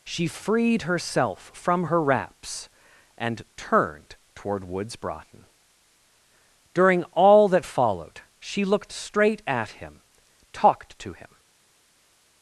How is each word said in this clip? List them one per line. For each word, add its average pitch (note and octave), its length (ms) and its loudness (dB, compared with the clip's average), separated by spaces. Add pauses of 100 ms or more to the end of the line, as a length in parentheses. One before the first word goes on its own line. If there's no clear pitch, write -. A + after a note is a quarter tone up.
She - 240 -4
freed A3+ 560 0
herself D3 680 -2
from F3+ 320 0
her E3 180 2
wraps, - 680 -2 (480)
and A#2 260 -6 (140)
turned F#2 580 -2 (180)
toward G2+ 300 -6
Woods F#2+ 320 -8
Broughton. E2+ 500 -12 (1300)
During F3+ 300 4
all G3+ 460 6
that F3 160 2
followed G2 560 -2 (200)
she - 220 -6
looked G3 300 -2
straight G#3+ 520 -2
at A#2+ 260 -4
him, D#2 300 -18 (520)
talked - 460 0
to G2 120 -12
him. - 240 -20 (1080)